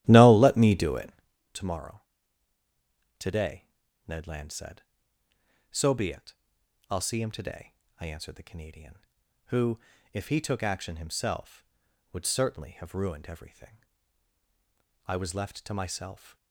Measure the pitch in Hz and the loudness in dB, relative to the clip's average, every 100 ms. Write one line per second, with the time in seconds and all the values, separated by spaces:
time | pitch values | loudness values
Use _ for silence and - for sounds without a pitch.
0 | - 117 120 107 135 - 113 98 78 62 | 10 12 12 10 6 6 4 4 -2 -4
1 | - _ _ _ _ - 95 82 - 101 | -10 _ _ _ _ -12 -8 -8 -12 -20
2 | _ _ _ _ _ _ _ _ _ _ | _ _ _ _ _ _ _ _ _ _
3 | _ _ 95 98 92 - _ _ _ _ | _ _ -6 -4 -4 -6 _ _ _ _
4 | - 80 80 78 73 - - - _ _ | -12 -12 -10 -12 -12 -14 -16 -18 _ _
5 | _ _ _ _ _ _ _ - 143 123 | _ _ _ _ _ _ _ -2 0 0
6 | 95 69 - _ _ _ _ _ _ 95 | -4 -6 -20 _ _ _ _ _ _ -6
7 | - 113 113 110 95 - - _ _ _ | -4 -6 -6 -8 -12 -14 -20 _ _ _
8 | 85 78 - - - 85 78 78 73 - | -12 -12 -14 -18 -18 -16 -16 -18 -20 -20
9 | _ _ _ _ _ 123 120 113 - _ | _ _ _ _ _ -2 -2 -4 -12 _
10 | _ 107 - 151 - 127 107 95 - 82 | _ -12 -4 -4 -2 -4 -4 -6 -8 -12
11 | 80 - 117 - - - _ _ _ _ | -10 -6 -6 -6 -12 -20 _ _ _ _
12 | _ 90 - - 131 - 76 - 85 95 | _ -10 -6 -2 -4 -4 -18 -16 -12 -6
13 | 98 76 76 85 - - - - _ _ | -6 -8 -14 -18 -20 -20 -20 -20 _ _
14 | _ _ _ _ _ _ _ _ _ _ | _ _ _ _ _ _ _ _ _ _
15 | - 92 92 98 98 - - 101 92 - | -8 -6 -6 -8 -8 -12 -10 -8 -8 -10
16 | 92 101 - _ _ | -14 -18 -20 _ _